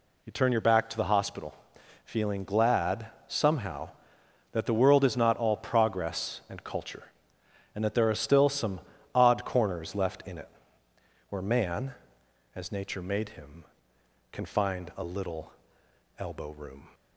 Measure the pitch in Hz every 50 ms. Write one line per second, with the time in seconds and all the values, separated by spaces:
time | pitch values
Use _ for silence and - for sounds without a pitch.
0 | _ _ _ _ _ 120 - - 135 127 123 113 98 117 113 113 - - - 110
1 | 98 90 107 101 98 - - - 82 76 - - _ _ _ - - - - -
2 | _ - - 113 107 104 101 98 95 - 98 110 113 120 120 95 85 87 98 117
3 | 110 - - - _ - - - - 147 160 131 101 92 73 71 78 - - _
4 | _ _ _ _ _ _ _ _ _ _ - 113 107 - 117 110 127 139 143 139
5 | 135 123 113 123 117 117 113 - 117 110 107 104 - - - 117 110 110 98 92
6 | 82 82 87 - - - - - - - 104 92 - - - 90 - - - -
7 | - - _ _ _ _ _ _ _ _ _ _ _ _ _ 107 110 107 - 120
8 | 113 110 107 - - - 139 139 143 143 - - - 101 95 87 - - - _
9 | _ _ _ 127 123 120 120 113 - - - 127 110 98 90 85 80 - - 101
10 | 95 92 - - - 95 90 80 76 - _ _ _ _ _ _ _ _ _ _
11 | _ _ _ _ _ _ 101 95 92 101 120 123 98 87 87 95 127 135 131 -
12 | - _ _ _ _ _ _ _ _ _ _ 98 90 - 104 98 98 - - 95
13 | 90 92 98 104 110 104 - 80 73 71 76 85 - _ _ _ _ _ _ _
14 | _ _ _ _ _ _ - - 101 - - 107 101 98 95 90 90 90 - -
15 | 92 87 92 101 95 87 82 80 78 - - _ _ _ _ _ _ _ _ _
16 | _ _ _ - 98 87 80 78 76 76 76 73 73 69 67 71 - - - _
17 | _ _ _